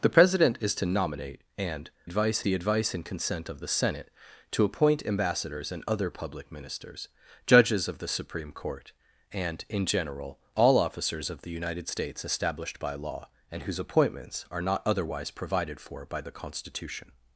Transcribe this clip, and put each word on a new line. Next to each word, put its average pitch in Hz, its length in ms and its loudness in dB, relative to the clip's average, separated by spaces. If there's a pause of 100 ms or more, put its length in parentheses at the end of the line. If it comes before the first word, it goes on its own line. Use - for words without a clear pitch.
The - 80 4
President 175 500 6
is 104 160 0
to 90 120 0
nominate, 76 540 -2 (180)
and, 80 320 -4 (140)
advice 107 400 0
the 95 140 2
advice 104 400 0
and 85 100 -6
consent 85 460 -4
of 76 100 -8
the 78 60 -6
Senate, 80 420 -2 (440)
to 110 120 6
appoint 151 400 4
ambassadors 87 680 -2
and 87 160 -6
other 98 220 0
public 76 420 -8
ministers, - 580 -12 (360)
judges 117 420 8
of 85 120 -6
the 87 80 -6
Supreme 76 440 -6
Court, - 420 -8 (380)
and 87 380 -4
in 101 160 0
general 71 540 -2 (160)
all 123 240 8
officers 82 500 -2
of 82 140 -8
the 87 80 -8
United 85 360 -4
States - 380 -4
established 82 540 -2
by 73 160 -4
law, 71 340 -6 (220)
and 85 120 -6
whose 90 160 -4
appointments - 720 2
are 87 120 -4
not 95 240 0
otherwise 78 420 0
provided 82 500 -4
for 71 280 -12
by 76 160 -6
the 73 80 -10
Constitution. - 800 -10 (240)